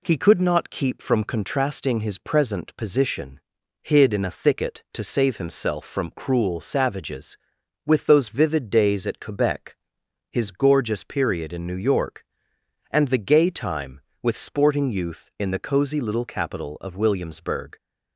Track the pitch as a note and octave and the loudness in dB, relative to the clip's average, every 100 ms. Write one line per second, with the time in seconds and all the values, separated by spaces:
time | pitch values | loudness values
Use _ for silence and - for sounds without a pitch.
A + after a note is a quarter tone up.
0 | - D#3+ - F#3+ F3+ F3 - - C3 - | 0 2 4 6 4 0 -2 -2 -2 -2
1 | - A2+ G#2+ A2+ G2 C#3 C#3 - C3+ A#2 | 0 0 0 -4 -2 -2 -2 -2 -2 -2
2 | G#2+ G2 - D3+ B2 F#2+ - - G#2 G2+ | -2 -6 0 0 0 -2 -6 -8 -4 0
3 | C3+ - C#2 C2+ _ _ _ _ - D3 | 0 -2 -10 -14 _ _ _ _ 2 4
4 | C3+ G2+ F#2+ - D3+ C3+ D2+ - _ - | 6 4 -2 0 0 0 -4 -6 _ -6
5 | G#2 - C3+ - E2+ - F2+ D2+ - - | -2 0 0 0 -6 -2 -2 -4 -6 -6
6 | E2+ - - B2+ G2+ E2+ - C#3 C3 G2 | -6 -6 0 2 2 -2 -4 0 0 -2
7 | D#2+ C#2 - - _ _ _ _ - D3+ | -8 -8 -10 -12 _ _ _ _ 0 0
8 | - D3 B2 A2+ D3+ D#3 A2 A2+ G#2 G2+ | 6 4 4 0 2 2 2 2 4 2
9 | G2 - - G2+ A#2 C#2+ - _ _ _ | -4 -6 -10 -2 -2 -2 -10 _ _ _
10 | _ _ _ B2 G#2 - C3+ C#3 A2+ G#2 | _ _ _ -4 -4 2 4 4 2 -4
11 | - C#3+ B2+ F2 D#2 E2+ F2 F#2 A2 B2+ | -4 -2 0 -2 -4 -6 -4 -2 0 0
12 | D2 - _ _ _ _ _ _ _ D3+ | -2 -8 _ _ _ _ _ _ _ 0
13 | C#3+ B2 G2 D3+ F3 F3 G#2 D2+ C2+ C2 | 2 0 4 4 4 -2 -4 -4 -6 -14
14 | _ _ A#2+ - - D3 D3 C#3+ C#3 G2 | _ _ -2 -2 -4 2 2 2 -2 -2
15 | F2 - - _ G2 F#2 - C#3 C#3+ D3 | -4 -6 -18 _ -4 -4 0 0 0 -2
16 | A2+ A2 A#2+ - E2 E2 D2 D2 F#2 F2+ | -2 -4 -4 -6 -6 -6 -8 -8 -10 0
17 | G#2+ G2 E2+ D#2 - D2 C#2 - _ _ | 0 0 -4 -6 -4 -4 -6 -18 _ _
18 | _ | _